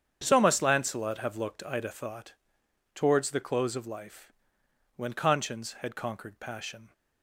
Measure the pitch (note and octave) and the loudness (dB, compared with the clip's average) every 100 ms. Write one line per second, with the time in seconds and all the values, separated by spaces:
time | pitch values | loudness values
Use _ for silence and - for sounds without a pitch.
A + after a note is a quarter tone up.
0 | _ _ - C4 G3+ - C#3 C#3 C3+ B2 | _ _ 4 6 6 6 4 4 2 -4
1 | G#2+ A2 A#2 G#2+ G#2+ - - A#2+ A2 - | -4 -4 -6 -4 -6 -6 -6 -6 -6 -8
2 | A#2+ A2+ - _ _ _ _ _ _ - | -10 -10 -18 _ _ _ _ _ _ 0
3 | D3 C#3+ C#3 C#3 - B2 B2+ B2 A2+ G#2+ | 4 4 2 -6 -2 0 0 -4 -8 -12
4 | G#2 - - _ _ _ _ _ _ - | -12 -20 -20 _ _ _ _ _ _ -8
5 | A#2+ C3 D#3+ D3 - A#2 A2+ - B2+ - | -6 0 4 4 0 -8 -10 -8 -8 -6
6 | A#2+ G#2+ G#2+ G2+ - A2 - A2+ A2 _ | -6 -6 -14 _ -12 -10 -10 -12 -20 _
7 | _ _ | _ _